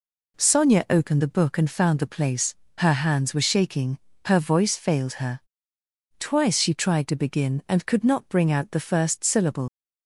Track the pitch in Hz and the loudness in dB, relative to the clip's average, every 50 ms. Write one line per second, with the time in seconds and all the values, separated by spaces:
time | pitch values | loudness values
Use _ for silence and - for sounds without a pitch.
0 | _ _ _ _ _ _ _ - - - - 285 311 285 226 175 - - - 170 | _ _ _ _ _ _ _ -2 -2 2 2 4 4 6 4 4 4 2 2 2
1 | 151 - 156 143 151 143 - 190 170 143 - - 160 147 - - 180 170 160 139 | 2 2 0 0 0 0 0 0 0 0 2 0 -2 -2 0 0 2 2 2 0
2 | 147 - - - 151 135 127 123 - - - _ - _ _ - 175 170 147 131 | -2 -6 -4 -4 -2 -2 -2 -2 -4 -6 -8 _ -20 _ _ 0 2 2 2 2
3 | 151 165 147 139 135 127 - 151 135 - - 202 190 - - 147 131 131 135 - | 0 0 0 0 -2 -2 -2 -2 -2 0 2 0 0 0 -2 -4 -4 -4 -6 -8
4 | _ - - _ _ - 196 180 151 - 156 170 208 208 - - - 190 160 139 | _ -20 -20 _ _ 0 2 2 2 2 0 2 2 0 -2 -4 -2 -2 0 0
5 | 131 131 - - 131 123 123 131 _ _ _ _ _ _ _ _ _ _ _ _ | -2 -4 -6 -6 -6 -6 -6 -8 _ _ _ _ _ _ _ _ _ _ _ _
6 | _ _ _ _ - - - 302 302 226 156 - - - 160 - - 190 170 156 | _ _ _ _ -8 -2 0 0 2 2 0 0 0 -2 -2 -2 0 0 0 0
7 | 143 - 156 139 147 135 - 151 139 131 135 143 _ - 190 175 - - 240 208 | 0 -2 -4 -4 -4 -2 -2 -2 -2 -2 -2 -4 _ -2 -2 -2 0 0 -2 0
8 | - 247 277 - _ _ - 180 170 156 151 143 143 - - 156 - - 185 165 | 2 0 0 0 _ _ 0 2 2 2 2 0 -2 -2 -6 -6 -4 -2 -2 0
9 | 160 165 - _ - - - 233 185 151 - 143 127 123 _ _ _ _ _ _ | 0 -2 -4 _ -4 -2 0 0 0 0 -2 -4 -6 -8 _ _ _ _ _ _
10 | _ | _